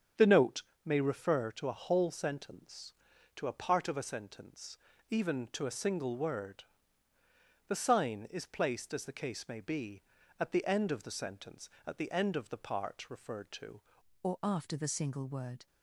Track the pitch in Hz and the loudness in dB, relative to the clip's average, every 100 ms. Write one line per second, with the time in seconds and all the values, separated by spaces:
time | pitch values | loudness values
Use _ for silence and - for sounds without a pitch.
0 | _ - 208 190 127 - - _ 165 147 | _ 6 10 10 8 2 -12 _ 0 2
1 | 139 135 - 147 110 - 135 117 - 180 | 2 0 2 2 0 -4 -6 -6 2 4
2 | 175 - 151 143 - - - - - _ | 4 0 -4 -4 -10 -16 -16 -16 -16 _
3 | _ _ _ - 139 - - 180 - 139 | _ _ _ -6 -6 -4 2 2 2 -4
4 | - 120 101 - 101 - - - _ _ | -4 -8 -8 -16 -18 -16 -16 -16 _ _
5 | _ 220 180 135 117 - 135 - 196 185 | _ 0 2 0 -4 -4 -4 0 -2 0
6 | 131 120 160 120 98 - - _ _ _ | -2 0 -2 -2 -6 -12 -20 _ _ _
7 | _ _ _ _ _ _ _ 196 - 233 | _ _ _ _ _ _ _ -2 4 6
8 | 135 104 107 175 - - 156 120 - 143 | 4 -2 -6 -10 -10 0 0 0 -4 -6
9 | - - 139 110 - 113 101 156 110 98 | -6 -6 -6 -6 -10 -10 -4 -4 -4 -10
10 | _ _ _ _ 170 180 - 202 208 127 | _ _ _ _ 0 0 2 2 2 -2
11 | 107 - 101 98 - - - - - - | -4 -6 -6 -8 -16 -16 -20 -12 -10 -6
12 | 156 175 202 160 113 - - 107 98 - | -2 0 0 0 -6 -10 -4 -4 -4 -8
13 | - 120 - 110 98 - 107 113 _ _ | -14 -12 -8 -10 -8 -12 -12 -14 _ _
14 | _ _ 180 180 208 185 - 143 151 - | _ _ -4 -2 0 -2 -2 -4 -2 -2
15 | 147 135 131 135 123 123 - _ | -2 -2 -6 -6 -6 -10 -16 _